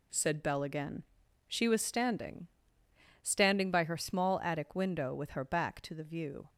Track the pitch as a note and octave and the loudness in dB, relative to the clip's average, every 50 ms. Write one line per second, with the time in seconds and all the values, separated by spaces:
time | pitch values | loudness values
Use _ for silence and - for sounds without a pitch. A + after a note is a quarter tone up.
0 | _ _ - - - E3 D3+ D3+ - D#3 C#3+ C#3+ C#3+ C#3+ C#3+ D3 C#3+ D3 - - | _ _ -4 0 0 0 0 0 -2 -2 0 0 -2 -2 -2 -4 -4 -4 -6 -10
1 | - _ _ _ _ _ _ _ _ _ - - A#3 A#3 A3 G#3+ - - - A#3 | -12 _ _ _ _ _ _ _ _ _ 0 2 4 4 4 2 2 0 0 0
2 | B3 B3 A3 - - - - - F3 - _ _ _ _ _ _ _ _ _ _ | 2 2 0 -2 -4 -8 -10 -12 -16 -16 _ _ _ _ _ _ _ _ _ _
3 | - - - - _ - - - G3+ G3 G3+ G3 F#3+ F#3+ F3 F3 E3 D#3 E3+ D#3+ | -20 -20 -20 -10 _ -2 4 6 6 6 6 4 2 4 4 2 2 2 -2 -4
4 | - - - F#3 F#3 F#3 F#3+ - - F3 E3 D#3 D3 - - F#3 F#3+ F#3+ F3 D#3+ | -4 -2 0 2 2 2 2 2 0 0 0 -2 -4 -4 -2 0 0 0 0 -2
5 | C#3 B2+ C#3+ C#3 D3 - - D3 C3 - F3+ E3+ D#3 G#2 - - - - E3+ D#3 | -2 -2 -2 -4 -6 -4 -4 -4 -2 0 0 0 0 -2 -4 -8 -12 -12 -10 -10
6 | D#3 D3+ E3 E3 D#3+ C#3 C3+ A#2 - - _ | -10 -8 -6 -4 -4 -4 -6 -10 -14 -14 _